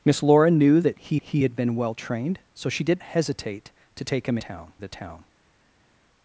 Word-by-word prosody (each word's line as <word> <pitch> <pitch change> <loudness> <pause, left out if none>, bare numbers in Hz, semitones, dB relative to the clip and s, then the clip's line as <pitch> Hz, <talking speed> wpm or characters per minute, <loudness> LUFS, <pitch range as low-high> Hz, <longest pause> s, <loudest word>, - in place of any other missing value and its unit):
Miss 145 0 +2
Laura 150 +2 +7
knew 155 -1 +6
that 150 -3 0
he 150 -2 -4
he 145 -1 -2
had 125 -2 0
been 120 -2 -2
well 115 -2 -3
trained, 125 +12 -6
so 140 - -7
she 150 - -3
did 175 +3 0
hesitate 140 - -5 0.2
to - - -10
take 135 -1 -4
him 120 -3 -1
town 110 - -12
the - - -14
town. - - -16
140 Hz, 190 wpm, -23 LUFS, 120-155 Hz, 0.2 s, Laura